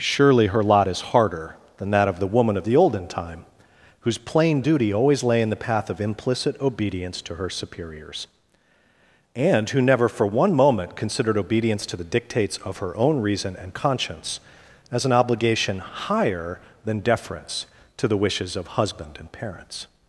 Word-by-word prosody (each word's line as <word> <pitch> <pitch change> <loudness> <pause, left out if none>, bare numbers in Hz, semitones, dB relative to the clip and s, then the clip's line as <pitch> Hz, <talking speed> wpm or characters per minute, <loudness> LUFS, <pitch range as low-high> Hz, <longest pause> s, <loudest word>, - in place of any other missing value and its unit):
Surely 135 -6 +5
her 110 +2 +1
lot 100 -1 +5
is 90 -1 -5
harder - - +1 0.2
than 100 +1 -7
that 100 -1 +4
of 95 -3 -3
the 100 +1 -3
woman 115 -4 +3
of 95 - -4
the 115 +5 0
olden 130 - +4
time, 85 -2 -10 0.5
whose 115 -2 -2
plain 150 +4 +1
duty 125 -9 +2
always 135 +4 +3
lay 115 -1 +3
in 110 - 0
the 105 - -3
path 110 -3 -3
of - - -6
implicit 125 +6 -2
obedience 100 -8 -3
to - - -11
her - - -6
superiors, 80 -3 -10 1.1
and 110 0 +2
who 135 -1 +2
never 125 -2 +5
for 105 - -1
one 170 - +2
moment 130 - +3
considered 110 0 -1
obedience 110 +2 0
to 110 - -8
the 85 -1 -11
dictates - - -1
of - - -9
her - - -7
own 140 +6 +2
reason 100 -3 -3
and 95 -2 -14
conscience - - -3 0.5
as 120 +2 -2
an 135 - +1
obligation 115 -4 +2
higher 85 0 -3 0.2
than 110 -1 -3
deference - - -3 0.3
to - - 0
the 105 - +1
wishes 95 -2 -2
of - - -9
husband - - -3
and - - -20
parents. - - -11
110 Hz, 175 wpm, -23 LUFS, 95-125 Hz, 1.1 s, Surely